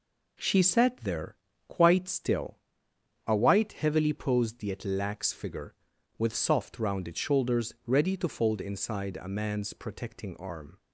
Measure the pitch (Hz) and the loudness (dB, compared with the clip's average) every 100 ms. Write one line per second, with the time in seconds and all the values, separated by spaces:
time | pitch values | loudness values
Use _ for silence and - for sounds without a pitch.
0 | _ _ _ _ - 190 180 233 254 254 | _ _ _ _ 2 4 4 4 2 0
1 | 104 82 - - _ _ _ - 170 185 | -4 -4 -6 -12 _ _ _ 4 6 6
2 | 185 - - 87 71 _ _ _ _ _ | 2 -2 0 0 -2 _ _ _ _ _
3 | _ _ - 110 120 190 226 - 156 156 | _ _ 0 4 6 4 2 -2 0 2
4 | 151 - 139 123 117 - 101 95 101 95 | 0 -2 0 2 0 -2 -6 -4 -2 -2
5 | 101 104 - - 95 78 73 _ _ _ | -2 -2 -4 -2 -6 -6 -10 _ _ _
6 | _ _ 113 - - 143 - - 107 98 | _ _ -2 0 2 2 0 -4 -2 -2
7 | 90 - - 139 123 120 117 - - 135 | -4 -6 0 0 2 0 -2 -10 0 2
8 | 165 190 180 - 113 107 95 98 - 104 | 2 -2 -4 0 0 0 -4 -6 -4 -4
9 | 98 90 95 98 107 104 101 - 113 - | -4 -6 -6 -2 -2 -2 -6 -8 -10 -8
10 | 120 - 101 - 92 82 76 92 _ | -10 -8 -10 -8 -8 -8 -12 -18 _